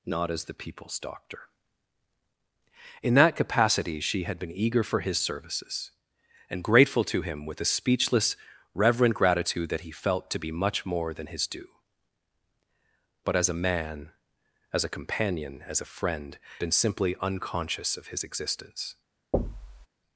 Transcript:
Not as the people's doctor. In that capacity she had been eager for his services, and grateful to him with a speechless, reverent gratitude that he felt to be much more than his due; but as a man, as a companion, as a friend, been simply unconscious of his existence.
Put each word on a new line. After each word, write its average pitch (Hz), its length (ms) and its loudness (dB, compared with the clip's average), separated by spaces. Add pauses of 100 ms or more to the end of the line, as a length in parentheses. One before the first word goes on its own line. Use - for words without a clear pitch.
Not 85 260 0
as 82 140 -4
the - 80 -12
people's - 460 -10
doctor. - 420 -12 (1600)
In 123 100 4
that 156 220 8
capacity 95 640 2
she 92 240 -2
had 87 160 -4
been 85 120 -6
eager 113 320 2
for 104 180 0
his 90 180 0
services, - 720 -6 (580)
and 90 140 -4
grateful 120 420 8
to 95 160 0
him 78 240 -6
with 78 160 -8
a - 40 -2
speechless, - 680 2 (380)
reverent 117 400 6
gratitude 87 560 2
that 82 120 -2
he 85 100 -12
felt - 400 -2
to - 80 -2
be 80 120 -6
much 92 340 -2
more 85 280 -2
than 78 140 -8
his 80 200 -4
due; - 220 -12 (1500)
but 90 120 0
as 90 140 2
a 85 40 -2
man, 80 560 -2 (640)
as 80 100 0
a 80 60 -4
companion, 78 760 -4
as - 140 -2
a - 40 -10
friend, 76 540 -4 (180)
been 85 140 -2
simply 95 500 2
unconscious 92 720 -4
of - 120 -16
his - 160 -6
existence. - 720 -8 (1200)